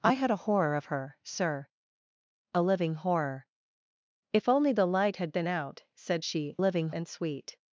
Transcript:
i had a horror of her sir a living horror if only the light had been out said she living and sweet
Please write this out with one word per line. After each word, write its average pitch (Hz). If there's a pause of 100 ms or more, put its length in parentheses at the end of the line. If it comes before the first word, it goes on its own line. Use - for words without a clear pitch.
i 226
had 262
a 208 (120)
horror 175
of 147
her 143
sir 147 (840)
a 175
living 175
horror 156 (880)
if 220
only 277
the 202
light 196
had 170
been 170
out 160 (120)
said -
she 147
living 180
and 165
sweet - (180)